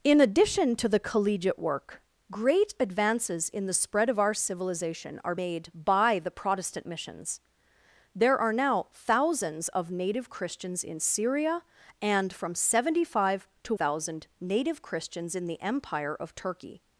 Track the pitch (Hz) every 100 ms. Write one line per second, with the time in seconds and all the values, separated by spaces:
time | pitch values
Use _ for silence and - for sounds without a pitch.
0 | 294 294 254 214 415 - 285 233 226 202
1 | - 220 208 208 180 - 160 139 - -
2 | _ _ _ 196 240 359 415 - 226 185
3 | 208 226 - 170 - 208 190 180 - 208
4 | 233 208 208 214 - 180 185 170 170 165
5 | - 143 - 180 180 165 165 165 156 196
6 | 226 196 156 - 202 190 180 - - 165
7 | - 82 - - _ _ _ _ _ _
8 | _ 185 240 269 226 220 277 214 - -
9 | - 233 311 294 175 156 170 185 170 180
10 | 180 226 240 - 175 - 185 180 - 160
11 | - - 226 277 311 339 _ _ - _
12 | 208 202 190 - 175 175 - 233 277 330
13 | 339 214 190 196 - _ - 214 151 151
14 | 156 160 - _ 180 208 277 302 - 165
15 | - 175 170 180 175 165 196 269 - 156
16 | 147 - 165 - 185 175 - - _